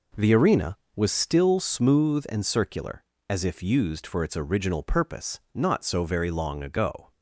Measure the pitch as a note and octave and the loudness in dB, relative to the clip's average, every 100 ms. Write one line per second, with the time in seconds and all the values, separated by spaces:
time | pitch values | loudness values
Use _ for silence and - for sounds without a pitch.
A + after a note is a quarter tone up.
0 | _ G#2+ G#2+ A2 F3 E3 D#2+ G2 _ - | _ 0 4 6 6 4 0 -10 _ -2
1 | G#2 - - E3 F#3 F#3 - - A#2+ C#3+ | 0 0 0 4 4 2 -2 0 4 4
2 | D#3 D3 - G#2+ G2+ A#2 G2 - B1+ - | 2 -2 -4 -4 -2 0 -2 -4 -10 -12
3 | _ _ - G2+ F2+ - F2+ C3+ F#2 D#2 | _ _ -6 -2 -2 -4 0 0 0 -4
4 | - F2+ D#2 - D2 G2+ F#2 D#2+ - E3+ | -6 -4 -4 -4 -2 -2 0 -4 0 0
5 | E3 - - - _ - F3 C#3 - F2+ | 0 -8 -12 -12 _ -4 -2 -2 -2 -4
6 | E2+ F2 E2+ E2 D#2 D2 C#2+ G#2+ G2 - | -2 -2 0 -2 -4 -6 -6 -2 -4 -4
7 | - _ | -20 _